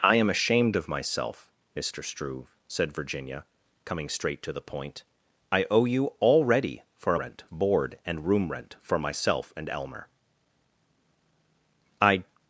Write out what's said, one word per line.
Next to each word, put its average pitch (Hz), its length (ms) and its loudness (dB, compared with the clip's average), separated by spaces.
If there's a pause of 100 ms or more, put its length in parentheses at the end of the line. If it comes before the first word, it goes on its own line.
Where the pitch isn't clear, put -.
"I 98 120 4
am 110 160 4
ashamed 117 440 2
of 87 120 -2
myself, 69 600 -6 (280)
Mister - 260 -8
Struve," 65 460 -10 (200)
said 82 240 -2
Virginia, 69 540 -10 (400)
coming 78 240 -6
straight 73 320 -6
to - 120 -10
the 69 140 -10
point. 71 360 -10 (480)
"I 95 180 2
owe 113 160 6
you 127 220 0 (120)
already 120 640 4 (120)
for - 160 0
a 98 60 2
rent - 340 -8
board 82 520 0
and 80 220 -4
room 95 240 4
rent 62 320 -10
for - 160 0
myself 73 580 -2
and 78 140 -8
Elmer. 69 380 -8 (1900)
I 98 220 6 (260)